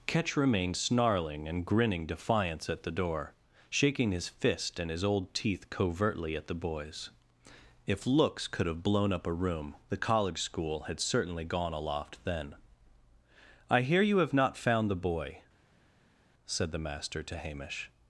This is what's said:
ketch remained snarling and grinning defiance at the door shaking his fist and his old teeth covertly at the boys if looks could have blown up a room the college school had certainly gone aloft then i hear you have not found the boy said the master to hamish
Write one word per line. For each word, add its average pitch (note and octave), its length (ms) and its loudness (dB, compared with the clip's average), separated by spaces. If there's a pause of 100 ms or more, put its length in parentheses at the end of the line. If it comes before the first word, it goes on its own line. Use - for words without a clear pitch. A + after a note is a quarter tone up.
ketch - 280 0
remained G2 420 4
snarling F2 680 2
and E2+ 180 -2
grinning G#2 400 4
defiance F#2 640 -2
at E2 140 -4
the E2+ 80 -4
door E2 420 -2 (360)
shaking C#3 420 2
his F2+ 180 -4
fist - 500 -2
and E2+ 100 -4
his E2 140 -2
old G2+ 300 0
teeth - 360 -2
covertly E2+ 640 0
at D2+ 120 -6
the F2+ 80 -4
boys D#2 540 -6 (800)
if G2+ 200 0
looks C3 400 4
could - 200 0
have E2 160 -2
blown G2+ 280 4
up E2+ 160 -2
a E2+ 60 0
room E2+ 420 -2 (140)
the G2 80 -2
college G2+ 440 0
school D#2 400 -4
had D#2+ 180 -8
certainly F2 440 -2
gone E2+ 300 -2
aloft D2 500 -6
then D2+ 320 -4 (1120)
i B2 140 6
hear E3 180 4
you G#3 160 4
have D#3 160 4
not C3+ 240 4
found A2 320 2
the G2+ 60 2
boy E2 460 -2 (1040)
said E2 260 -2
the E2 60 -4
master D2 460 -6
to F2+ 140 -10
hamish D2 520 -10 (200)